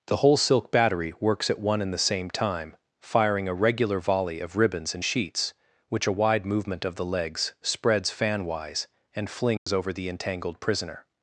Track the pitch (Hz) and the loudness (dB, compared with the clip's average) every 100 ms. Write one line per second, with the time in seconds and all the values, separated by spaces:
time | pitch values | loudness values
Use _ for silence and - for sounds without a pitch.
0 | - 104 143 147 - 131 - 120 117 90 | -2 4 6 6 4 2 4 4 4 2
1 | 82 - 107 104 - 113 104 107 95 90 | -4 -2 0 0 -2 0 0 0 -2 -2
2 | - 98 92 - 110 87 80 - _ _ | -2 -2 -4 -2 -2 -2 -8 -16 _ _
3 | - 117 107 101 95 90 110 117 113 95 | 0 2 4 2 -2 2 2 2 0 0
4 | 87 95 90 80 87 95 110 85 80 90 | 2 0 0 -4 -4 2 2 2 -6 -4
5 | - 131 90 - - - _ _ _ 113 | -2 -2 -2 -4 -6 -8 _ _ _ -2
6 | - 98 107 110 95 104 101 90 95 90 | 0 2 4 2 2 -2 -2 -4 -4 -4
7 | 90 92 82 80 - _ - - 120 107 | -2 -2 -2 -4 -8 _ -6 0 2 2
8 | 92 - 110 104 87 80 78 73 - _ | 0 -2 -2 0 -4 -6 -6 -8 -10 _
9 | _ - 104 - 123 110 - 98 92 92 | _ -8 -8 -2 0 0 0 -2 -2 -6
10 | 92 90 - 92 85 82 - 101 87 73 | -6 -4 -6 -4 -6 -4 -2 -2 -4 -12
11 | _ _ | _ _